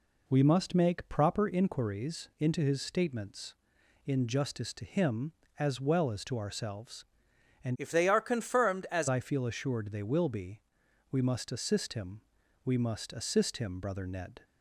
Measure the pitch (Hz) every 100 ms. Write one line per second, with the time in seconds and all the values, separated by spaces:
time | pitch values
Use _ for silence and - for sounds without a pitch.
0 | _ _ _ 135 143 180 - 180 175 170
1 | - - 151 - 208 180 190 - 110 101
2 | 135 165 - _ 151 165 139 139 - -
3 | 175 123 98 - - _ _ _ _ _
4 | - 135 120 135 143 - 120 - - 202
5 | 165 110 151 _ _ - 147 127 135 175
6 | 143 104 - 120 101 - 110 101 120 -
7 | - _ _ _ _ _ 131 123 139 165
8 | 180 214 - 240 - 254 220 190 - 175
9 | 139 127 - 143 123 - 139 120 104 104
10 | 104 156 170 110 90 104 _ _ _ _
11 | _ 135 127 123 - 123 - 208 - 117
12 | 92 107 _ _ _ _ - 123 120 107
13 | - 127 - 220 208 - 107 92 98 98
14 | 92 92 90 - _ _